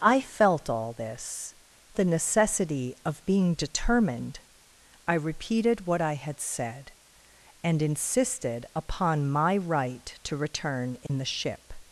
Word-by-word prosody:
I 230 +5 +8
felt 200 - +3
all 115 0 -2
this, 115 -1 -7 0.4
the 200 - +2
necessity 165 - +2
of 155 -2 -4
being 190 -3 +4
determined. 165 - +1 0.7
I 170 - +3
repeated 210 +8 0
what 175 -1 +1
I 155 -2 +1
had 145 0 -8
said, 125 +2 -4 0.7
and 165 -2 +2
insisted 155 - +1
upon 160 -2 0
my 155 +7 +3
right 140 -10 -2
to 155 - -4
return 140 -4 -3
in 145 -3 -3
the 135 - -4
ship. - - -4
155 Hz, 125 wpm, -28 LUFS, 140-190 Hz, 0.7 s, I